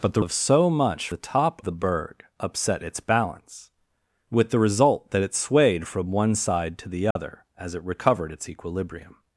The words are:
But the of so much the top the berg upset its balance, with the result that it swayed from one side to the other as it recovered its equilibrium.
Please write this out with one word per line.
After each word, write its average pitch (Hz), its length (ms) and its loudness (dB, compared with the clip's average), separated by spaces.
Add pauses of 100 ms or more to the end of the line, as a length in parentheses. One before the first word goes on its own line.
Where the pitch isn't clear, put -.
But 101 140 0
the 107 80 4
of 90 140 0
so 160 360 4
much 143 420 0
the 85 80 -8
top - 440 -2
the 90 80 -4
berg 85 540 -4 (160)
upset 92 420 -4
its 85 160 -10
balance, - 720 -2 (600)
with 113 180 4
the 123 80 2
result 110 540 4
that 98 100 2
it 95 140 -2
swayed 113 500 2
from 90 240 -6
one 104 240 2
side 85 460 -2
to 87 100 -16
the 92 180 -2
other 92 380 -6 (100)
as 87 200 -10
it 82 80 -8
recovered 87 480 0
its - 180 -12
equilibrium. 85 680 -8 (180)